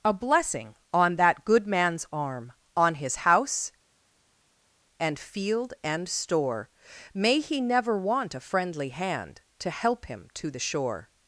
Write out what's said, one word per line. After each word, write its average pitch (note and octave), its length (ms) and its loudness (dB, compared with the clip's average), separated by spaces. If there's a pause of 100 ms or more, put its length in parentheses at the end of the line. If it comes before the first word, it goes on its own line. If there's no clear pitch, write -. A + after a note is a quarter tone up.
A G#3+ 120 2
blessing A#3+ 580 0 (180)
on F3 260 4
that - 280 4
good G#3+ 220 4
man's F3 440 0
arm, C3 420 -6 (220)
On E3+ 200 4
his C#3 220 -4
house, G3 540 4 (1300)
and D#3 200 -2
field, A3 540 -4 (100)
and D#3+ 240 -4
store; C3+ 640 -2 (460)
May A3+ 260 2
he C#4+ 220 -4
never A#3+ 340 2
want G#3 380 -2
a B2+ 60 -10
friendly E3+ 500 -2
hand C3 500 -6 (200)
To F3 100 -4
help A#3 340 -2
him G#2 300 -14
to D#3 160 -6
the B2+ 80 -12
shore! A#2 500 -4 (180)